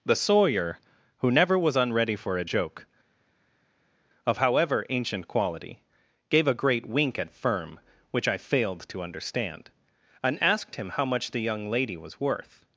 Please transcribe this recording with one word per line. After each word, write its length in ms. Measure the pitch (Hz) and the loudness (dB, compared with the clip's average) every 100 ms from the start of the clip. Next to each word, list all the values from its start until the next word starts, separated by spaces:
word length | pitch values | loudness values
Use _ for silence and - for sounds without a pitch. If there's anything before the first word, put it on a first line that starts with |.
The 120 | - | 2
Sawyer, 640 | 113 - 208 190 101 85 80 _ _ _ _ | 0 4 6 6 2 -2 -6 _ _ _ _
who 100 | 127 | 2
never 300 | 131 175 185 | 4 4 4
was 180 | 165 131 | 4 2
unready 380 | 123 113 117 | 2 2 0
for 200 | 104 104 | -2 -2
a 100 | 92 | -2
joke, 440 | 87 110 85 - - _ _ _ _ _ _ _ _ _ _ _ _ _ - | 0 -2 -2 -8 -20 _ _ _ _ _ _ _ _ _ _ _ _ _ -2
of 100 | 113 | 0
however 460 | 127 131 160 123 - | 2 2 2 -2 -2
ancient 360 | 127 120 101 - | -4 -2 -6 -2
quality, 540 | 120 98 82 85 - _ _ _ _ _ | 0 0 -4 -12 -16 _ _ _ _ _
gave 180 | 156 147 | 4 4
a 60 | |
great 320 | 120 139 120 | 2 2 0
wink 340 | 113 123 143 - | 0 -2 -2 -2
at 140 | 82 | -8
Firm 480 | _ 127 98 78 - _ _ _ | _ -2 -2 -6 -14 _ _ _
(which 180 | 127 117 | -2 -2
I 80 | 98 | -4
failed 500 | - 139 107 90 - | 0 0 0 -4 -10
to 100 | 95 | -8
understand), 720 | 87 85 - 127 98 76 - _ _ _ _ _ | -8 -10 -6 -4 -6 -8 -18 _ _ _ _ _
and 200 | 127 131 | -4 0
asked 340 | 170 214 - - | 0 0 -4 -10
him 140 | 95 | -6
how 160 | - 135 | -4 -2
much 240 | 123 - | -2 -4
the 100 | 120 | -4
young 300 | 113 107 104 | -2 -4 -2
lady 260 | 117 123 85 | -4 -4 -8
was 240 | 85 - | -12 -6
worth. 460 | 139 123 - _ _ | -4 -4 -8 _ _